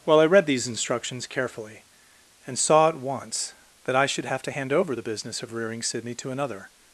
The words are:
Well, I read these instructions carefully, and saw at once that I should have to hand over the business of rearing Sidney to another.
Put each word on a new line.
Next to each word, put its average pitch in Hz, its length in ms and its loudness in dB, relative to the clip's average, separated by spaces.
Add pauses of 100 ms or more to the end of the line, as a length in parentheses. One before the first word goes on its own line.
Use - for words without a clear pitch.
Well, 156 160 6
I 160 60 8
read 180 220 6
these 123 200 0
instructions 120 600 -6
carefully, 110 560 -8 (640)
and 127 100 -6
saw 156 320 6
at 165 100 -4
once 123 540 -6 (320)
that 131 100 0
I 135 120 4
should - 180 -4
have 131 180 -4
to 139 80 -6
hand 135 220 -6
over 147 240 2
the 117 80 -4
business 113 420 -8
of 110 120 -12
rearing 113 300 -6
Sidney 120 320 -6
to 135 160 -10
another. 127 400 -6 (240)